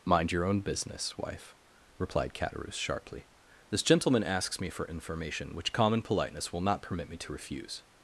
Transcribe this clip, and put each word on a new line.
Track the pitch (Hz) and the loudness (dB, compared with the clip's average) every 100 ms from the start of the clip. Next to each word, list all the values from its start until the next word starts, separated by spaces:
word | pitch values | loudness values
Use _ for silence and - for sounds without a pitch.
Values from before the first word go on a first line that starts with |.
"Mind | - 87 82 | 6 4 4
your | 87 | 2
own | 90 101 | 2 2
business, | 98 - - - - - | 0 -4 -4 -6 -8 -6
wife," | - - - - - - - - | -8 -8 -14 -20 -20 -20 -20 -6
replied | 92 - 67 | -2 0 0
Caderousse | - - - - | -2 -4 -4 -8
sharply. | - - - - - - - - - - | -6 -4 -4 -6 -14 -14 -20 -20 -20 -2
"This | 104 | 0
gentleman | - 165 156 120 | 6 6 8 4
asks | 92 92 - - | 4 0 0 -4
me | 90 | -6
for | - 82 | -4 -6
information, | 82 - 82 80 - - | -6 -6 -6 -4 -6 -6
which | 76 - | -4 -2
common | - 110 113 | 4 4 4
politeness | - 98 71 76 - | 2 0 0 -4 -4
will | 87 | 0
not | 95 101 | 2 0
permit | - 87 80 | -2 -6 -6
me | 82 | -10
to | - | -10
refuse." | 71 - 67 58 - - - | -10 -8 -10 -8 -12 -14 -20